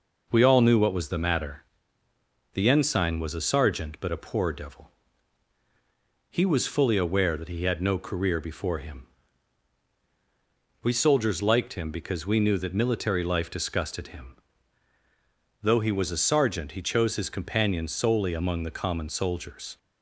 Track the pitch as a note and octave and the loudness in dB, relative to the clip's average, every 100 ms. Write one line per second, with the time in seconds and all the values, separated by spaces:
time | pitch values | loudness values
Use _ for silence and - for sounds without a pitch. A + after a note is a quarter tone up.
0 | _ _ _ A#2 B2+ C3 A#2 A#2 G#2 F#2 | _ _ _ 4 6 8 6 6 4 0
1 | D#2+ E2+ E2+ E2 D2 C#2+ _ _ _ _ | -4 -2 0 -2 -4 -10 _ _ _ _
2 | _ _ _ _ _ - G#2 D3 C#3+ G#2 | _ _ _ _ _ 0 2 4 2 2
3 | E2+ E2 D#2+ E2 - C#3 B2 - D#2 - | 0 0 -4 -4 0 2 2 0 -8 -6
4 | E2+ E2 - A2+ F2 D2 C#2+ - - _ | -6 -6 -4 -2 -2 -2 -10 -14 -20 _
5 | _ _ _ _ _ _ _ _ _ _ | _ _ _ _ _ _ _ _ _ _
6 | _ _ _ - F#3+ C#3 - - C3 G2+ | _ _ _ -2 2 2 2 2 4 4
7 | F2 F#2+ F#2 D#2 E2 E2+ F2+ E2+ F#2+ F#2 | 2 2 2 -2 -6 -2 -2 0 0 0
8 | - F2+ F#2+ E2 D#2 - F#2 D#2+ D2 C#2 | -4 -2 0 -2 -4 -6 -4 -4 -6 -14
9 | C2 _ _ _ _ _ _ _ _ _ | -16 _ _ _ _ _ _ _ _ _
10 | _ _ _ _ _ _ _ _ A#2+ A#2+ | _ _ _ _ _ _ _ _ -2 2
11 | D#3 C#3 A2 E2+ G2+ A#2+ B2 - D#2+ E2 | 4 4 2 0 2 2 2 -6 -6 -6
12 | - F2 F2 A2 G#2 G2 F2+ F#2+ B2 A#2 | -6 -6 0 2 2 0 0 -2 0 -2
13 | - F#2 F2 F2 E2 - - F#2 E2 - | 0 0 0 -2 -2 -6 -4 -4 -4 -8
14 | D#2 D2+ C2 - _ _ _ _ _ _ | -12 -16 -18 -20 _ _ _ _ _ _
15 | _ _ _ _ _ _ G#2 A#2 G#2+ G2 | _ _ _ _ _ _ 2 2 2 -2
16 | F2 E2 - D3+ C3 F2+ D2+ G2 - A#2 | -2 -2 0 2 0 -2 -8 -8 -2 0
17 | A2+ - F#2+ - F2+ A2+ G#2+ F2 E2 - | 0 -2 -6 -6 -4 0 0 0 -4 -2
18 | A2+ A2+ F#2+ E2 F2+ E2+ E2 - F#2+ E2 | 0 2 0 0 -2 -2 -4 -4 -4 -4
19 | D#2 - F#2+ F2 - - - - _ _ | -6 -4 -2 -4 -8 -14 -16 -16 _ _